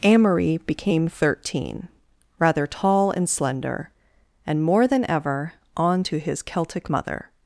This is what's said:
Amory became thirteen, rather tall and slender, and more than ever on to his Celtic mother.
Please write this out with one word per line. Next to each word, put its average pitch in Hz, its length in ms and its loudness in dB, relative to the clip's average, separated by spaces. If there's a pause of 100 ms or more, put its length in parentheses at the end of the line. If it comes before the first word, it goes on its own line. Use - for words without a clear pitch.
Amory 190 540 4
became 165 500 -2
thirteen, 147 800 -4 (520)
rather 156 260 2
tall 196 460 0
and 180 180 -2
slender, 131 640 -4 (540)
and 156 180 0
more 196 240 4
than 254 220 0
ever 151 440 -4 (240)
on 180 260 2
to 160 140 -4
his 151 240 -4
Celtic - 500 -6
mother. - 420 -6 (140)